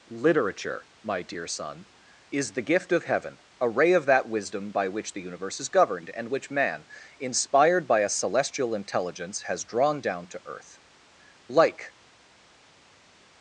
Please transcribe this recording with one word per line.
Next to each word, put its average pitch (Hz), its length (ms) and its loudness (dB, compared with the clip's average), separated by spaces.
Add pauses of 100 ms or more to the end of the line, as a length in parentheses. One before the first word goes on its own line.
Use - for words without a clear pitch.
"Literature, 117 800 0 (160)
my 98 180 -2
dear 85 240 -10
son, 80 420 -10 (440)
is 131 220 -4
the 131 100 -4
gift 165 280 0
of 170 140 2
Heaven, 85 340 -2 (200)
a 123 100 2
ray 151 240 4
of 156 140 4
that 131 200 4
wisdom 104 440 -4
by 98 180 0
which 101 240 -6
the 101 80 -10
universe 90 400 -8
is 139 80 -8
governed, 104 440 2
and 117 180 -10
which 131 200 -4
man, 120 360 -2 (340)
inspired 143 680 4
by 113 140 4
a 101 160 2
celestial 117 580 -2
intelligence, 90 680 -4
has 90 240 -6
drawn 143 340 0
down 90 280 -4
to - 180 -14
earth. - 340 -16 (720)
Like 139 460 2 (1400)